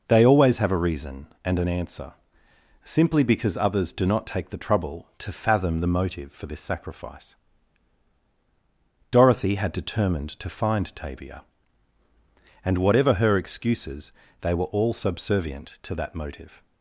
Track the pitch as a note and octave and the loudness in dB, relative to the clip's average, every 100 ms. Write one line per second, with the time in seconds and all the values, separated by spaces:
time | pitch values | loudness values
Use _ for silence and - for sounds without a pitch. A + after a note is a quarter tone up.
0 | - A2+ A#2+ C#3+ C3+ A#2 G2+ F#2 E2+ D#2 | 4 6 8 8 6 4 0 2 0 -2
1 | C#2+ C2+ C#2+ _ F#2 F2+ F2 F2 E2+ - | -6 -12 -16 _ -2 0 0 -2 -4 -8
2 | C2+ _ _ _ _ _ _ _ - - | -12 _ _ _ _ _ _ _ -4 0
3 | E3 D#3 A#2+ A2+ A2 F2 G2 G2+ F2+ - | 2 2 2 2 2 0 0 0 -2 -2
4 | F#2+ G#2+ - - F2 - - G#2 D#2+ E2 | 0 0 -2 -6 -6 -12 0 0 0 -10
5 | - _ - - - G#2+ F2+ E2 F2 F2 | -16 _ -12 -6 0 2 2 0 0 0
6 | F#2 - C#2 - D2+ D#2 - F2 - - | -2 -6 -12 -12 -10 -10 -6 -8 -8 -12
7 | - C#2 - _ _ _ _ _ _ _ | -14 -16 -20 _ _ _ _ _ _ _
8 | _ _ _ _ _ _ _ _ _ _ | _ _ _ _ _ _ _ _ _ _
9 | _ B2 B2+ A#2 G2 G2 G2+ F2+ D#2 - | _ 6 6 4 0 -2 -2 -4 -4 -2
10 | G2 E2 C#2+ - F2+ - A2 G#2+ F2 - | 0 0 -4 -10 -12 -4 -2 -2 -4 -8
11 | D2 C2 C2+ - _ _ _ _ _ _ | -12 -12 -14 -16 _ _ _ _ _ _
12 | _ _ _ _ _ _ F#2 F#2 F#2+ A#2 | _ _ _ _ _ _ -2 2 4 4
13 | C#3 F#2+ A2 G2 - - A#2 A#2 - C#2+ | 4 2 2 2 0 -4 -2 -2 -4 -10
14 | - _ _ _ F2 F2 F2+ G#2 A#2 A2+ | -14 _ _ _ -4 -2 -2 0 0 0
15 | G2+ E2+ - G2+ D#2+ C#2 - - - D#2+ | -4 -4 -2 -2 -2 -10 -14 -18 -10 -8
16 | D2 E2 D2 - D2+ - _ _ | -8 -8 -10 -12 -20 -20 _ _